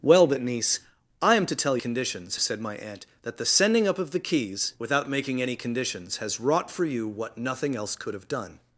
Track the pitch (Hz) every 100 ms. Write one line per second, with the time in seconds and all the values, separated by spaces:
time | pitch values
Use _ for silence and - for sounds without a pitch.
0 | 135 175 160 135 123 120 110 - - _
1 | _ _ 180 226 175 151 143 127 120 120
2 | 123 95 90 - - 110 110 104 107 98
3 | - _ 120 - 117 - 202 226 202 185
4 | 160 180 - 160 104 98 - - 113 139
5 | 135 139 139 127 123 120 120 120 123 95
6 | 90 - 107 110 123 165 185 - 165 123
7 | 110 104 110 - 127 131 143 120 104 -
8 | - 101 - 135 92 82 _